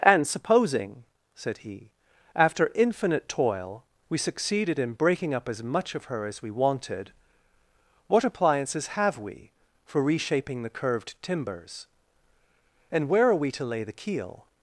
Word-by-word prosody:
"And 195 -7 +8
supposing," 145 - +2 0.3
said - - -6
he, 105 +1 -15 0.4
"after 160 0 +4
infinite 205 -9 +2
toil 100 -2 -2 0.3
we 160 - -1
succeeded 205 -1 -1
in 120 -3 -1
breaking 165 +2 +2
up 125 0 -5
as 115 -1 -6
much 135 +11 -2
of 150 - -7
her 115 -5 -5
as 105 -1 -8
we 110 - -9
wanted, 135 +3 -1 1.0
what 215 +2 +5
appliances 155 - +1
have 205 - +1
we 105 - -13 0.3
for 145 - 0
reshaping 140 -3 0
the 115 - -6
curved 120 -2 -4
timbers? 120 - -6 1.0
and 155 -3 0
where 225 +7 +6
are 220 - +6
we 145 -5 0
to 140 +1 -6
lay 115 -2 -4
the 110 0 -10
keel? - - -7
140 Hz, 150 wpm, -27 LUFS, 115-170 Hz, 1.0 s, And